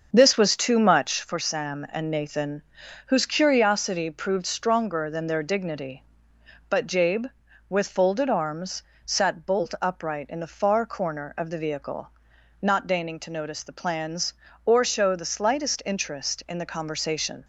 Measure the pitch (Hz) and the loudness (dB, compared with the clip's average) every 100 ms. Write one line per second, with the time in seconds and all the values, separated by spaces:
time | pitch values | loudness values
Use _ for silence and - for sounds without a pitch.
0 | _ 214 269 - 202 - - 226 214 156 | _ 8 8 8 2 2 2 4 6 6
1 | 131 - - 170 - 156 147 143 143 160 | 4 -6 -6 -6 -4 -4 -4 -6 -8 -6
2 | 160 156 147 151 147 147 _ - - - | -2 -2 -2 -4 -4 -6 _ -20 -20 -20
3 | - 262 - - 302 262 208 202 - 175 | 0 0 0 2 4 6 4 2 -2 -4
4 | 165 151 196 190 180 - 226 226 220 165 | -4 -6 -2 -2 -2 -2 0 2 0 -2
5 | 156 160 160 160 151 196 180 151 135 131 | -4 -4 -2 -2 0 -2 -2 -6 -10 -12
6 | _ _ _ _ - - _ 190 180 180 | _ _ _ _ -20 -20 _ -2 0 2
7 | 170 208 247 _ _ - _ 190 196 - | 2 2 -6 _ _ -20 _ -2 0 4
8 | 185 202 277 196 156 156 185 - _ _ | 4 4 2 2 0 -4 -8 -10 _ _
9 | - - 190 170 156 196 240 - 185 180 | -6 0 0 0 -2 0 0 -2 -4 -4
10 | 160 151 135 165 165 - 202 220 226 - | -6 -6 -8 -8 -10 -2 2 2 0 -4
11 | 175 151 143 - 165 165 156 143 127 147 | -4 -4 -10 -8 -6 -4 -4 -4 -6 -10
12 | - _ _ _ _ _ 202 196 180 180 | -10 _ _ _ _ _ 0 0 2 -2
13 | 165 160 - 165 151 151 - - 185 160 | -2 -8 -8 -6 -6 -8 -12 -6 -4 -2
14 | 160 170 - - - - - 233 240 - | -4 -4 -6 -8 -20 -4 4 4 4 2
15 | 196 185 165 - 208 285 285 - 196 196 | 2 2 -4 -2 0 0 -2 -4 -4 -4
16 | - 143 - - - 175 165 165 156 151 | -4 -6 -6 -8 -8 -8 -6 -6 -6 -4
17 | 160 151 - 139 | -4 -2 -4 -6